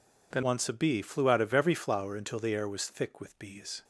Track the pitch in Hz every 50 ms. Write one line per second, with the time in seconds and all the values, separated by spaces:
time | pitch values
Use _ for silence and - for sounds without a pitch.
0 | _ _ _ _ _ _ - 135 131 127 123 120 - - 117 113 160 160 131 104
1 | 92 - - 151 135 131 123 110 113 104 127 139 147 175 160 - - - 113 101
2 | 98 101 101 107 101 - 117 113 104 113 107 107 104 101 101 95 - - - -
3 | 131 - - - 101 - - _ 113 101 98 101 95 - - - -